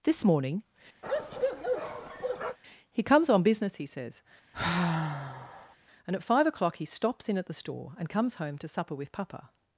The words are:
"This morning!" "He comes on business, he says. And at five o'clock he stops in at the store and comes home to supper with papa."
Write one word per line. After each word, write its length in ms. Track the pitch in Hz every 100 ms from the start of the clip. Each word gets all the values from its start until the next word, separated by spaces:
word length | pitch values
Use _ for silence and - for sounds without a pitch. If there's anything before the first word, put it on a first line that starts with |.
"This 220 | - 320
morning!" 400 | 208 156 131 180 - _ - _ - 571 - 508 523 330 381 494 - - - - 508 494 - - - - _
"He 100 | -
comes 300 | - 294 330
on 100 | 202
business, 360 | 180 220 196 -
he 100 | 143
says. 340 | - 123 - _ - _ - 170 170 175 160 156 143 139 131 127 - - - _ - -
And 80 |
at 80 | 185
five 240 | - 240 311
o'clock 300 | - 170 -
he 80 |
stops 440 | 156 - 220 - -
in 80 | 190
at 80 |
the 80 | -
store 420 | 160 - 123 127 151
and 100 | 160
comes 280 | 202 247
home 220 | - 151 143
to 80 | 160
supper 260 | - 170
with 160 | 139 143
papa." 380 | - 196 - - _ _